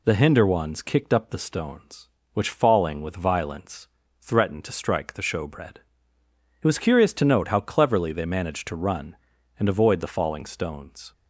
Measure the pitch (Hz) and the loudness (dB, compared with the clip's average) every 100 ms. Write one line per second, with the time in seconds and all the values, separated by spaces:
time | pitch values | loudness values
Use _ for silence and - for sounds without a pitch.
0 | - 101 151 135 101 87 78 78 - 147 | 2 4 6 6 4 2 -2 -8 -4 -4
1 | - 117 - - - 92 76 69 _ - | 2 0 0 -12 -8 -8 -8 -12 _ -20
2 | - _ _ - 101 - 117 110 82 73 | -20 _ _ -4 -4 2 4 4 2 -4
3 | 78 90 92 90 73 71 - - - _ | -10 -4 0 0 -2 -10 -14 -20 -20 _
4 | _ _ - 113 101 76 - - - 82 | _ _ -2 0 0 -4 -12 -8 -2 -4
5 | 71 - - 82 76 - 82 - _ _ | -4 -10 -6 -6 -8 -12 -18 -20 _ _
6 | _ _ _ _ _ _ 156 - - 247 | _ _ _ _ _ _ -2 0 2 4
7 | 208 - 143 120 80 107 - - 147 104 | 4 4 2 2 2 -2 0 0 2 2
8 | 82 80 82 92 87 76 - 82 95 85 | -2 -4 -4 -4 -4 -8 -10 -4 -4 -4
9 | 73 - _ _ _ _ 101 95 110 92 | -8 -18 _ _ _ _ -2 2 2 2
10 | 80 - 80 76 73 - 85 73 69 - | -2 -4 -4 -4 -12 -8 -8 -8 -14 -20
11 | - _ | -20 _